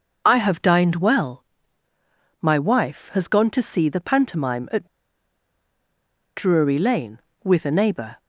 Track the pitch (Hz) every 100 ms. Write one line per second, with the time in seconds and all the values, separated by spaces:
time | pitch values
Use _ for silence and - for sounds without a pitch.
0 | _ _ - 247 208 170 180 175 175 165
1 | 190 262 135 127 _ _ _ _ _ _
2 | _ _ _ _ 160 151 156 247 160 -
3 | - 196 175 202 226 - - - 156 175
4 | - 269 269 165 131 123 123 151 - _
5 | _ _ _ _ _ _ _ _ _ _
6 | _ _ _ - 190 170 143 143 214 220
7 | 113 110 _ _ 190 175 143 165 214 180
8 | 110 -